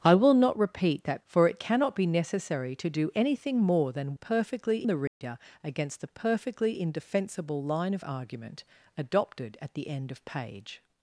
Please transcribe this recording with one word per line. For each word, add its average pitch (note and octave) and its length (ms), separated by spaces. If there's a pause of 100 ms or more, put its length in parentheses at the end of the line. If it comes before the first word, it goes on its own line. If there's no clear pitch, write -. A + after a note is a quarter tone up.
I E3+ 120
will B3+ 180
not B3+ 240
repeat F#3+ 460
that C#3 220
for E3+ 220
it - 140
cannot B3+ 340
be F#3+ 100
necessary E3 720
to E3+ 140
do D#3 260
anything C4 440
more E3+ 340
than C#3 240
perfectly A3+ 760
the F#3+ 100
reader C3 400 (260)
against D3 380
the D3+ 60
perfectly A3+ 760
indefensible D#3+ 800
line D#3+ 300
of F#3+ 120
argument B2+ 580 (340)
adopted C3+ 640
at - 120
the - 160
end C3+ 240
of - 100
page. A2+ 580 (220)